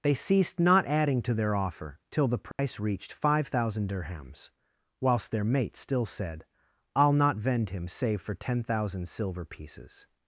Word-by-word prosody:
They 145 -1 +4
ceased 190 +4 +2
not 180 +2 +6
adding 145 -3 +2
to 120 - 0
their 105 -1 +1
offer 85 -6 -4
till 145 -3 +2
the 120 0 0
price 140 -5 -4
reached 105 -2 -4
five 150 -1 +2
thousand 110 -5 -1
dirhams, 85 -8 -8 0.5
whilst 125 -4 +2
their 110 -2 -1
mate 125 +4 0
still 125 -4 -1
said," 80 -3 -6 0.5
I'll 145 +1 +6
not 145 0 +4
vend 115 -2 -1
him 90 -2 -6
save 105 0 -1
for 105 +4 -6
ten 120 +3 -2
thousand 105 -6 -3
silver 95 -5 -4
pieces." 75 -2 -13
110 Hz, 170 wpm, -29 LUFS, 95-140 Hz, 0.5 s, not